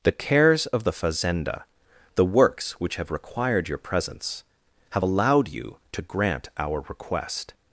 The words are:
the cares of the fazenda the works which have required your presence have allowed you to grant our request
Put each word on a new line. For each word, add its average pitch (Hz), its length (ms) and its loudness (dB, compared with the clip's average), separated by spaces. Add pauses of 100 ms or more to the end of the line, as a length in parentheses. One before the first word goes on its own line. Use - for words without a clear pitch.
the - 80 4
cares 151 560 4
of 113 160 -2
the 101 80 2
fazenda 82 720 -2 (500)
the 95 100 6
works 107 540 2
which 87 160 -4
have 85 160 -6
required 104 580 -2
your 71 80 -4
presence - 640 -6 (480)
have 95 120 0
allowed 107 480 4
you - 300 -12 (140)
to - 100 -8
grant 90 540 -2
our 76 320 -4
request - 640 -8 (200)